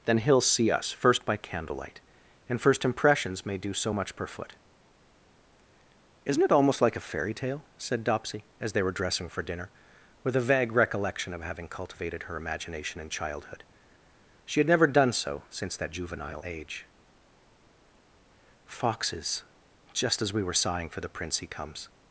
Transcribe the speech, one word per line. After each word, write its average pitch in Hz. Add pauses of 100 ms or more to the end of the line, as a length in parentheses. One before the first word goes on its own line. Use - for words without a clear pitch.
''Then 113
he'll 127
see 110
us -
first -
by 107
candlelight, 76 (480)
and 123
first 135
impressions 123
may 101
do 98
so 107
much 98
per 92
foot'" - (1700)
Isn't 143
it -
almost 143
like 117
a 117
fairy -
tale?'' 135 (120)
said 117
Dopsy, 110 (160)
as 110
they 104
were 92
dressing 90
for -
dinner, 87 (520)
with 127
a 131
vague 123
recollection 101
of 85
having 85
cultivated 85
her 85
imagination 80
in 78
childhood. 76 (840)
She -
had 143
never 165
done 131
so 71
since -
that 80
juvenile 78
age.'' 80 (1800)
foxes - (500)
Just -
as 101
we 107
were 87
sighing 87
for -
the -
prince -
he 90
comes.'' - (220)